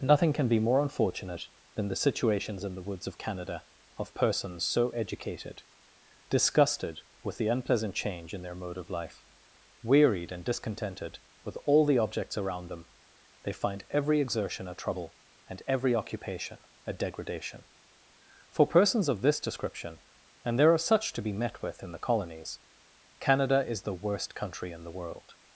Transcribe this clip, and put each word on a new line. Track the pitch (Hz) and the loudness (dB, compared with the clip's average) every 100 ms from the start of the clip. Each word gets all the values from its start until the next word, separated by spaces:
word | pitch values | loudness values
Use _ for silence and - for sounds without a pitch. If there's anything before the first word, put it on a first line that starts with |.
Nothing | 131 147 165 | 6 6 6
can | 147 127 | 4 4
be | 110 | 4
more | 110 131 | 6 4
unfortunate | 147 - 101 - 95 87 - _ _ | 2 2 0 0 -8 -8 -10 _ _
than | - 101 | -4 -2
the | |
situations | 95 143 - 113 104 - 98 | 0 0 2 2 2 -2 -6
in | 98 | -6
the | 92 | -6
woods | 92 92 | -6 -6
of | - - | -6 -6
Canada | - 98 87 87 - _ _ - | -6 -6 -6 -8 -10 _ _ -8
of | 104 | -8
persons | - 117 - 95 90 | 0 2 2 -4 -6
so | - 123 120 | -2 0 0
educated: | 120 107 - - 87 - - - _ _ _ _ - _ | 0 -4 -4 -6 -8 -10 -14 -20 _ _ _ _ -20 _
disgusted | 131 - - 139 - 87 80 - - | 0 2 4 4 2 -6 -8 -18 -8
with | 107 - | -8 -2
the | 107 | 0
unpleasant | 127 123 120 107 | 0 0 0 0
change | - 107 87 82 | -4 -4 -6 -8
in | 95 | -10
their | 90 | -8
mode | 90 90 87 | -8 -8 -8
of | 87 | -6
life, | 87 82 - - _ _ _ _ _ | -6 -6 -12 -20 _ _ _ _ _
wearied | 113 143 143 95 87 | 4 6 6 4 -4
and | 87 | -6
discontented | 87 - 113 104 101 90 85 - _ _ | -4 -4 -4 -4 -6 -6 -10 -12 _ _
with | 110 - | -10 -6
all | - 147 | 4 4
the | 147 127 | 6 4
objects | 110 - 98 | 2 -2 -4
around | - 95 90 90 | -4 -4 -4 -8
them, | 85 87 - _ _ _ _ | -12 -14 -20 _ _ _ _
they | - | -8
find | - 104 101 - | -2 -2 -4 -4
every | 147 143 151 | -2 2 2
exertion | 131 113 98 - 92 | 2 0 -2 -4 -8
a | |
trouble, | 87 - 92 82 _ _ _ - | -6 -4 -4 -6 _ _ _ -14
and | 95 - | -8 -2
every | 135 127 | 0 2
occupation | 117 - 107 - 92 - 107 - _ - | 2 0 -8 -6 -6 -8 -12 -20 _ -8
a | |
degradation. | 92 95 - - 87 - - - _ _ _ _ _ - - - | -4 -4 -4 -6 -6 -8 -12 -20 _ _ _ _ _ -20 -20 -8
For | - | 2
persons | 147 165 202 233 147 | 6 6 6 4 2
of | 104 | 4
this | 127 147 | 2 2
description | - - 90 - 85 82 _ _ _ _ | -4 -4 -6 -6 -10 -12 _ _ _ _
(and | 120 120 | -2 6
there | 156 | 6
are | 165 | 6
such | - 220 - | 4 2 2
to | - | -4
be | 107 | -2
met | 101 117 - | -2 -2 -2
with | 90 - | -8 -6
in | 90 | -12
the | 82 | -8
colonies), | - 113 87 80 80 - _ _ _ _ _ _ | 0 0 0 -8 -12 -14 _ _ _ _ _ _
Canada | - 135 135 135 127 | 2 2 4 2 2
is | 107 | -4
the | - | -4
worst | 92 104 101 - | -4 -2 -4 -6
country | - 98 - 92 | -6 -6 -6 -8
in | 82 | -8
the | 82 87 | -10 -8
world. | 85 85 - - _ | -8 -8 -14 -20 _